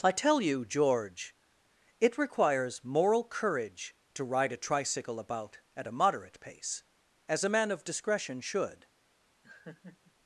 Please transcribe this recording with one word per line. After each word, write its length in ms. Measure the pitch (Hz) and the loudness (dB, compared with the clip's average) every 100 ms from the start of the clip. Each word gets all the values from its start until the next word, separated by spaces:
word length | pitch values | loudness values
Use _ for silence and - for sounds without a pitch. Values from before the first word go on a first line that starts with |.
I 80 | 185 | 2
tell 300 | 190 294 302 | 4 4 4
you, 240 | 180 135 | 4 0
George, 680 | 110 147 143 123 101 90 - _ _ _ _ _ _ _ | -2 2 4 4 -2 -10 -14 _ _ _ _ _ _ _
it 180 | 233 233 | 2 2
requires 680 | 285 - 165 135 127 - | -4 2 2 4 -2 -6
moral 400 | 123 143 190 233 | -2 2 4 2
courage 720 | 233 - 214 143 107 92 - _ _ | 0 -4 -2 -2 -4 -10 -14 _ _
to 80 | - | -8
ride 280 | 127 131 135 | -2 0 0
a 60 | 120 | -2
tricycle 640 | - 143 135 143 127 113 | -2 -2 0 -4 -6 -10
about 400 | 104 117 107 - _ | -6 -8 -8 -16 _
at 100 | - | -12
a 60 | 127 | -10
moderate 480 | 120 190 135 95 - | 2 2 2 -12 -16
pace, 440 | - - - - _ _ _ _ - | -18 -12 -10 -10 _ _ _ _ -4
as 140 | 156 | 0
a 60 | 196 | 2
man 200 | 220 214 | 2 0
of 160 | 180 | -4
discretion 560 | - 160 - 208 - 127 | -6 -6 -2 -2 -2 -8
should. 460 | - 202 120 - _ _ _ _ _ _ - - 165 165 185 - _ _ | -4 -2 -4 -8 _ _ _ _ _ _ -20 -20 -20 -18 -20 -20 _ _